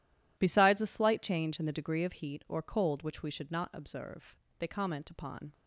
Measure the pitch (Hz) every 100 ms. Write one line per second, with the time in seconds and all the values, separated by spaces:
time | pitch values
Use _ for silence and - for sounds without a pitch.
0 | _ _ _ _ 180 214 196 202 214 -
1 | 220 220 - 170 160 156 156 151 147 160
2 | 180 - 147 143 - 160 - 226 180 143
3 | 160 - 151 - 143 165 175 - 143 131
4 | - - - - _ _ 170 - 196 147
5 | - - 139 - 147 _